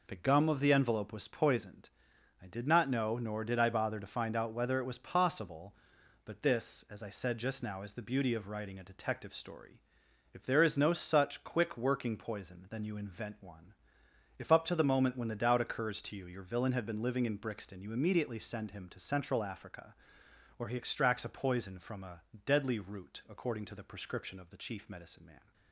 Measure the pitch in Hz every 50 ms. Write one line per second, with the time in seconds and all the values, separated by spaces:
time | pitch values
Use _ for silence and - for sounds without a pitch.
0 | _ - 101 90 - 127 139 147 151 160 151 135 139 143 139 139 131 120 113 107
1 | 101 - - 104 - - - - 156 147 131 113 - 92 - - - - _ _
2 | _ _ _ _ _ _ _ _ 87 90 - 117 120 139 160 175 160 143 127 117
3 | 110 107 113 123 120 110 107 110 110 110 120 117 123 120 110 110 110 110 107 104
4 | 101 - - 123 117 113 110 113 113 113 113 117 123 123 131 131 127 131 123 -
5 | - - - 180 185 165 - - 107 82 85 80 87 101 - _ _ _ _ _
6 | _ _ _ _ _ - 107 - - 143 127 113 - - - - - - 107 101
7 | 110 101 - - - 127 120 110 113 131 131 - - 107 98 95 101 104 - -
8 | 104 117 127 139 139 127 117 113 101 98 107 104 104 98 95 95 92 - 92 -
9 | - - 123 - - 95 - - - - - 62 - - - - _ _ _ _
10 | _ _ _ _ _ _ _ 104 - - 131 147 165 156 127 143 143 165 175 -
11 | - - - 147 143 - - - _ - - 165 170 170 - 123 117 135 139 131
12 | - 120 110 95 - - 110 104 95 - 90 87 92 98 117 110 107 107 107 104
13 | 104 98 85 - 110 104 104 - - 92 82 82 82 95 - _ _ _ _ _
14 | _ _ _ _ _ _ _ - 123 - 160 160 160 - 180 156 147 139 135 135
15 | 131 127 - 127 117 113 110 101 120 120 123 120 117 - - - 113 110 101 -
16 | - - 107 98 90 90 90 95 92 90 117 120 127 127 127 127 107 107 107 107
17 | 113 127 120 127 123 113 107 95 - 110 104 - - - 98 92 95 104 113 120
18 | 147 180 190 170 151 - 120 110 - - - 113 110 101 95 104 92 90 - 92
19 | - - 143 143 135 - 135 117 104 98 92 - - - - - - 110 - _
20 | - - - - - - - - - - - - 120 107 120 123 - - - -
21 | 143 127 123 - - 117 - - - 131 127 123 110 98 95 92 - - 110 98
22 | 95 92 87 85 _ _ - 104 _ - 143 147 139 131 123 107 92 95 104 98
23 | 87 - - - - - 107 - - 127 113 107 104 95 107 98 98 - - 95
24 | - - - 117 - - - 95 90 82 - - - - 117 98 - - 101 87
25 | 85 - - - 82 82 76 65 _ _ _ _ _ _